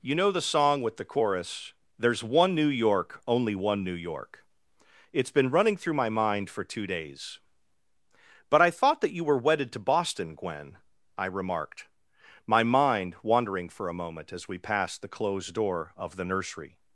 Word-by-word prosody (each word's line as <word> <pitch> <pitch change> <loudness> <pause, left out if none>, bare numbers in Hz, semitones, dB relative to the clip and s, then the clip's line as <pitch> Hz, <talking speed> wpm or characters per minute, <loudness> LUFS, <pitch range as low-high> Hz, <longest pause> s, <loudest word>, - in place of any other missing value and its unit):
"You 140 +3 -1
know 195 +4 +4
the 175 -3 -1
song 145 -2 +3
with 115 -2 -4
the - - -8
chorus, 90 -3 -2 0.3
'There's 120 0 +2
one 170 +10 +4
New 150 -2 +3
York, 115 -7 0
only 120 -2 +1
one 100 +1 -1
New 90 -1 -5
York?' 85 0 -10 0.7
It's 130 0 0
been 130 -1 +3
running 205 +6 +4
through 170 -1 -3
my 130 -6 +1
mind 105 -3 0
for - - -7
two 110 -3 -7
days." 75 -6 -7 1.1
"But 150 +3 +8
I 175 - +7
thought 280 - +3
that - - 0
you 170 -2 -5
were 145 -3 +3
wedded 140 -1 +2
to - - -11
Boston, 135 - +1
Gwen," 75 -3 -11 0.4
I 95 - -2
remarked, 95 -1 -6 0.6
my 115 - +6
mind 115 -7 +3
wandering 110 -6 +1
for - - -7
a 85 +1 -8
moment 80 -3 -10
as - - -10
we - - -8
passed - - -3
the - - -13
closed 95 -2 -4
door 110 -1 -3
of - - -10
the 95 -1 -6
nursery. 95 +1 -6
110 Hz, 180 wpm, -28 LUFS, 95-145 Hz, 1.1 s, But